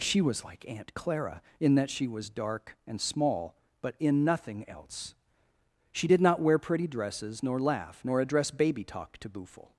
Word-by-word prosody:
She 200 - +3
was 140 - +1
like - - -17
Aunt 110 -4 -12
Clara 155 -4 -4 0.2
in 145 -4 +6
that 135 0 +3
she 135 -1 -2
was 110 -3 -8
dark 110 +1 -6
and 110 -2 -8
small, 135 - 0 0.3
but - - -5
in 145 -2 +4
nothing 115 -10 -1
else. - - -11 0.8
She 170 - -1
did 185 +1 +7
not 175 -2 +6
wear 155 0 +6
pretty 170 +3 -1
dresses 110 -3 -6
nor 130 0 0
laugh 145 +1 -2
nor 130 0 +1
address 145 +2 +2
baby 150 -7 +1
talk 90 - -12
to 110 - -12
"Boo'ful." 95 -2 -15
140 Hz, 185 wpm, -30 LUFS, 110-155 Hz, 0.8 s, did